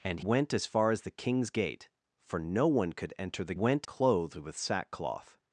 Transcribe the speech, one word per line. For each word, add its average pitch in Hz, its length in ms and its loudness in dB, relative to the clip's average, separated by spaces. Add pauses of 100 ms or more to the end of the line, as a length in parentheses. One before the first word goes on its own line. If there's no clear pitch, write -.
And 87 180 -2
went 117 340 2
as - 120 0
far 110 260 4
as 110 100 0
the - 100 -10
king's 123 380 -2
gate, 87 400 -4 (300)
for - 200 -6
no 95 280 2
one 107 240 2
could 80 260 -8
enter 92 260 -6
the 87 100 -6
went 117 340 2
clothed 90 520 2
with 76 180 -12
sackcloth. - 800 -6 (140)